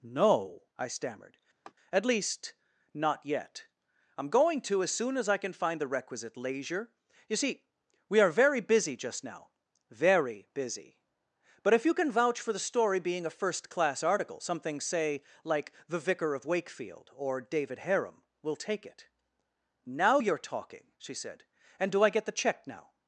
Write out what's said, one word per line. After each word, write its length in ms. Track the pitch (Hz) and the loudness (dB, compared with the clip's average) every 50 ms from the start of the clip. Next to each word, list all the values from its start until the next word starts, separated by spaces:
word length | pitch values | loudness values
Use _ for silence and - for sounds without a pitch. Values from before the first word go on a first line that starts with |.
"No," 600 | - 117 120 143 190 220 180 113 98 92 - - _ _ _ | -16 -6 0 4 6 6 6 4 0 -6 -12 -18 _ _ _
I 100 | - 127 | -8 -8
stammered. 500 | 123 - - - 127 110 - 95 95 _ _ _ _ _ _ _ - _ _ _ _ | -6 -6 -6 -8 -8 -8 -10 -20 -20 _ _ _ _ _ _ _ -20 _ _ _ _
"At 120 | - 190 196 | 0 0 2
least, 500 | 247 247 214 180 - - - - - - _ _ _ _ _ _ _ | 2 2 2 0 -4 -6 -8 -10 -18 -18 _ _ _ _ _ _ _
not 320 | _ 147 156 156 139 - - | _ -2 0 0 0 -2 -2
yet. 440 | 143 147 123 80 - _ - - _ _ _ _ _ _ _ _ _ _ - | -2 -2 -2 -4 -8 _ -20 -20 _ _ _ _ _ _ _ _ _ _ -10
I'm 100 | 139 143 | -6 2
going 320 | 175 247 302 339 330 262 | 4 4 4 4 2 -2
to 200 | - - 196 190 | -2 0 0 0
as 80 | 185 160 | 0 0
soon 260 | - - 226 254 269 | -2 -2 -2 -2 -2
as 120 | 262 214 196 | -2 0 0
I 80 | 202 | 0
can 160 | 196 - 190 | 0 -2 -6
find 280 | 175 - 180 165 170 156 | -4 -2 -2 -2 -2 -2
the 60 | 151 | -2
requisite 500 | 127 139 127 - - 131 110 113 110 _ | -2 -2 -4 -4 -6 -12 -12 -12 -12 _
leisure. 540 | 123 123 131 135 139 131 - 170 190 226 _ _ _ _ _ _ _ _ _ | -8 -6 -6 -6 -6 -6 -6 -6 -6 -6 _ _ _ _ _ _ _ _ _
You 80 | 220 | -2
see, 300 | 202 285 262 190 - _ _ _ _ _ _ _ _ _ _ | 0 0 -2 -2 -4 _ _ _ _ _ _ _ _ _ _
we 100 | 196 220 | 6 6
are 120 | 208 175 | 6 6
very 300 | 147 190 254 285 285 247 | 6 6 4 6 4 2
busy 360 | 180 - 220 226 - 160 127 | 2 4 4 4 4 0 -6
just 260 | - - 120 - - | -6 -6 -8 -8 -8
now 280 | - 120 92 85 - _ _ _ _ _ _ _ _ _ | -12 -12 -14 -14 -18 _ _ _ _ _ _ _ _ _
very 600 | 120 110 147 180 196 180 143 123 110 95 95 _ | -4 2 4 6 6 6 4 0 -4 -10 -16 _
busy. 480 | _ 143 131 120 104 107 - - _ _ _ _ _ _ _ _ _ _ _ _ _ _ | _ -6 -4 -4 -6 -10 -14 -20 _ _ _ _ _ _ _ _ _ _ _ _ _ _
But 100 | _ 196 | _ 4
if 120 | 220 233 - | 4 6 4
you 100 | 320 339 | 2 2
can 160 | 359 349 294 | 2 0 2
vouch 300 | 190 233 240 247 240 - | 2 2 2 2 0 0
for 120 | - 233 | -4 -6
the 60 | 208 190 | -4 -4
story 400 | - - - 240 226 208 190 185 | -6 -2 0 2 2 2 2 0
being 260 | 165 180 175 180 170 | 0 -2 -4 -2 -4
a 60 | 160 | -6
first 400 | - _ 202 185 156 - - - | -4 _ -4 -2 -2 -4 -10 -8
class 320 | - 185 165 147 135 - | -2 0 0 0 0 0
article 380 | 160 165 196 202 175 - - - | 0 0 2 0 -2 -6 -8 -10
something, 400 | - - 175 160 - 165 147 143 | -6 -6 -6 -4 -4 -6 -6 -6
say, 420 | - - 185 170 156 156 147 139 _ - - - _ | -6 -4 -2 -2 -2 -2 -4 -6 _ -18 -20 -16 _
like 260 | 160 156 147 139 - _ - - | -2 -2 -2 -2 -6 _ -20 -10
'The 140 | - 160 170 | -8 -6 -4
Vicar 340 | 135 180 180 - 165 156 143 | 0 -2 0 0 0 -2 -2
of 100 | 131 - | -4 -2
Wakefield' 680 | 147 175 175 170 - - - 123 95 82 - - - - | -2 -2 -2 -2 -6 -12 -12 -12 -12 -12 -18 -20 -20 -12
or 260 | 127 139 135 131 131 | -6 -4 -2 -2 -4
'David 380 | 120 _ 160 156 143 123 127 - | -4 _ -2 -2 -2 -2 -6 -8
Harum' 460 | - 160 196 175 120 90 - _ _ _ _ _ | 0 2 2 2 2 -2 -10 _ _ _ _ _
we'll 140 | - 151 147 | -6 -6 -6
take 280 | - - - 214 208 - | -4 -4 -6 -6 -6 -8
it." 220 | 156 - - - _ _ _ _ _ _ _ _ _ _ _ _ _ _ _ _ | -16 -20 -20 -20 _ _ _ _ _ _ _ _ _ _ _ _ _ _ _ _
"Now 320 | 123 127 147 180 214 254 | -12 -4 0 2 4 4
you're 220 | 294 240 202 160 135 | 4 2 0 -2 -2
talking," 540 | - - 135 113 - _ - - _ _ _ | -4 -8 -10 -10 -10 _ -18 -20 _ _ _
she 160 | _ - - | _ -14 -14
said. 320 | 131 - - 110 87 _ - _ _ _ _ _ _ _ | -12 -10 -10 -12 -14 _ -20 _ _ _ _ _ _ _
"And 140 | 190 196 | -2 0
do 100 | 175 196 | 4 4
I 60 | 214 208 | 4 4
get 160 | 185 220 202 | 4 0 -2
the 80 | - | -2
check 340 | 202 - - 240 - - _ | -8 0 0 0 -2 -2 _
now?" 280 | 135 110 85 76 _ _ _ _ | -16 -16 -16 -18 _ _ _ _